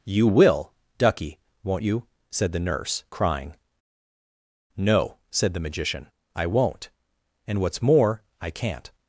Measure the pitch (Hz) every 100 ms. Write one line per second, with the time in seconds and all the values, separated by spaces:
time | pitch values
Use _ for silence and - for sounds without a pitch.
0 | - 101 113 101 190 73 - _ _ _
1 | 117 - 73 - _ _ 95 92 101 113
2 | - _ _ - 95 85 87 69 - -
3 | _ - 92 73 71 - _ _ _ _
4 | _ _ _ _ _ _ _ - 98 104
5 | 64 - _ - 101 87 80 76 - 69
6 | 69 _ _ - 85 113 113 - - _
7 | _ _ _ _ - 101 90 - 120 151
8 | 107 110 _ _ 85 - 113 65 - _